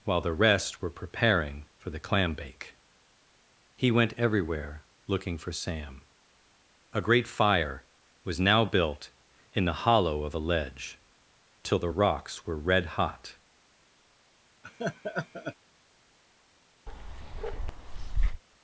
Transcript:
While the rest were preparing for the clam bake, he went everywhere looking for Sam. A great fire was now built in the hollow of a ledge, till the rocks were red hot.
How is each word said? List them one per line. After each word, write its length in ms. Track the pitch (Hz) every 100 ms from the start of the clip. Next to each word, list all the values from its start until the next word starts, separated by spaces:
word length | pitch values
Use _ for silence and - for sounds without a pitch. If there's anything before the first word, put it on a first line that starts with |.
While 180 | - 87
the 120 | 82
rest 480 | 80 110 98 - -
were 80 | 87
preparing 760 | - - - 117 92 73 71 76 _
for 140 | -
the 80 | 78
clam 340 | - 104 87
bake, 400 | 76 67 - - _ _ _ _ _ _ _ _ _ _
he 160 | - 127
went 220 | 117 117 -
everywhere 680 | 117 104 80 80 76 76 _ _
looking 320 | - 95 98 82
for 140 | -
Sam. 500 | 85 - 80 69 67 _ _ _ _ _ _ _ _ _
A 100 | 110
great 260 | 95 120 117
fire 580 | - 104 95 73 67 _ _ _ _
was 160 | - 82
now 260 | 95 110
built 460 | 104 98 80 73 - _ _ _ _
in 140 | 113 87
the 180 | 80
hollow 400 | 120 117 85 76
of 100 | 76
a 120 | 80 80
ledge, 540 | 85 69 67 - - _ _ _ _ _ _
till 160 | - 95
the 100 | 85
rocks 580 | 82 101 73 - - -
were 120 | 78
red 280 | 80 92 90 -
hot. 400 | 80 - - - _ _ _ _ _ _ _ _ _ _ _ _ - _ 226 - 208 185 - - 151 - _ _ _ _ _ _ _ _ _ _ _ _ - - - - - - 480 - - - - - - - - - _ _